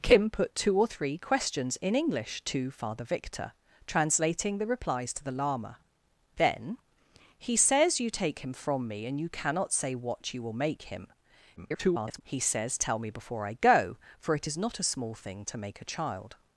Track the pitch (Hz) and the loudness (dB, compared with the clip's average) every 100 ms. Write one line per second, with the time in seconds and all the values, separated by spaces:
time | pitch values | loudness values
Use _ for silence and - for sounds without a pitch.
0 | - 233 214 - 185 - - 190 226 - | 10 8 8 0 -2 2 2 4 2 2
1 | 139 156 - 269 - - 127 - 185 247 | -2 -2 0 0 0 -2 -2 -2 0 2
2 | 330 143 107 - - 139 127 - 110 110 | 2 0 -4 -8 -4 -2 -2 -4 -6 -6
3 | 120 170 - - - _ _ _ - 170 | -4 -4 -4 -8 -10 _ _ _ -2 0
4 | 156 - 160 170 208 202 214 247 - 127 | 2 2 2 0 -4 -2 -2 -2 -2 -2
5 | 123 - 139 131 143 131 107 - _ _ | -4 -6 -6 -2 -2 -2 -6 -14 _ _
6 | _ _ _ - 151 - 139 240 _ _ | _ _ _ 2 2 2 -8 -10 _ _
7 | _ - - _ - 233 - 277 339 - | _ -20 -20 _ -2 4 6 6 4 4
8 | 233 - 175 - 131 127 - 139 117 104 | -2 0 -2 -2 -10 -6 -2 -2 -2 -4
9 | 113 139 165 - 151 165 - - 139 127 | -4 -4 -4 -2 -2 -2 0 0 -2 -4
10 | 120 - - 123 117 113 151 139 - 95 | -4 -6 -6 -6 -6 -2 -2 -2 -8 -12
11 | 95 _ _ - - - 87 - 190 170 | -12 _ _ -20 -20 -18 -8 0 2 2
12 | 110 - - 135 - 117 113 - - 113 | -2 -8 -8 -2 0 0 -2 -2 0 0
13 | 110 113 - 117 101 113 240 202 92 117 | -2 -8 -8 -6 -6 4 8 8 4 -8
14 | - - - 151 156 151 226 - - - | -18 -8 -2 -2 -2 -4 -4 -2 -4 -2
15 | 117 110 104 95 104 120 101 - - - | -6 -8 -10 -10 -10 -8 -8 -10 -10 -6
16 | 151 95 104 - _ | -4 -6 -10 -18 _